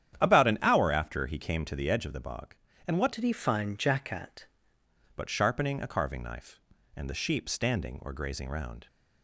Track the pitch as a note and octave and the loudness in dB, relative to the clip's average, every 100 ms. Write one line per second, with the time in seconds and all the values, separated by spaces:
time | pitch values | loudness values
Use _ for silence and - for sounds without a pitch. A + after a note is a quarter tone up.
0 | _ - E3+ F3+ B2+ G#2+ A#3 A3+ F2 D2+ | _ 0 6 8 8 4 4 6 6 2
1 | D2 D2 C#2 D2+ - E2 D#2 C#2+ C#2 A2+ | 0 -4 -4 -4 -2 -2 -2 -2 0 0
2 | D#2+ C#2 C2+ A#1+ - - _ _ - E3+ | -2 -8 -8 -10 -12 -20 _ _ -4 0
3 | B3+ - A#3+ A3+ - G#2+ G#2 G2+ C#3+ C3+ | 0 0 -2 0 0 0 -2 -2 0 0
4 | - F2+ - - - _ _ _ _ _ | -4 -10 -10 -18 -20 _ _ _ _ _
5 | _ - - - G#2+ B2+ C#3+ C#3 - - | _ -10 -8 2 2 2 -2 -2 -4 -2
6 | C#2 C2 A#1+ A#1 - - _ _ _ - | -2 -4 -8 -10 -14 -20 _ _ _ -8
7 | C2+ - - D3+ - - A#2+ A#2 A#1+ C2 | -6 -4 -2 -2 -2 -2 0 0 -4 -8
8 | - C#2 C#2 C#2 C2 D#2 B1+ A1+ - _ | -10 -6 -6 -6 -6 -6 -6 -10 -18 _
9 | _ _ | _ _